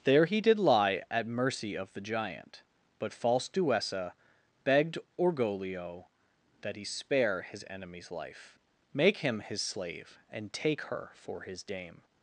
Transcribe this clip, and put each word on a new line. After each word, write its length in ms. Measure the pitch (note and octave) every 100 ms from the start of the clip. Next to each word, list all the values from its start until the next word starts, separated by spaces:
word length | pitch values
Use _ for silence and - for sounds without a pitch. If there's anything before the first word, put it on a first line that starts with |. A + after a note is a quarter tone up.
There 220 | - C#3
he 160 | E3 G#3+
did 200 | A3 G#3+
lie 420 | F3 A2+ G2+ G2 -
at 160 | A#2 A2+
mercy 500 | A#2+ C3 B2+ G#2+ E2
of 160 | F#2+
the 60 | G#2
giant, 640 | G2+ A2+ G#2 D#2+ - - _ _ _ _
but 140 | G#2+
false 360 | - A#2 B2 -
Duessa 640 | F#3+ E3 G#2+ - F#2+ F2+ - _ _ _ _
begged 340 | - C#3 D#3+ - - -
Orgoglio 880 | F3 D3 A2 G2 F#2+ F#2 F2 F2 F2+ _ _ _ _ _
that 160 | G#2 G2+
he 80 |
spare 600 | G2+ - - C#3 A#2 F#2
his 200 | - G#2 -
enemy's 400 | F#2+ F2+ F2 E2
life, 460 | E2+ D2 - - _ _ _ _
make 240 | C#3 F3 G3+
him 260 | C#3+ G#2+
his 180 | - G#2
slave, 600 | - G#2+ F2 D#2+ - - _
and 220 | A2+ G#2
take 300 | - D#3 D3
her 260 | - - - -
for 240 | - F#2
his 220 | - F#2
dame. 400 | - F#2+ F2 D#2+ _ _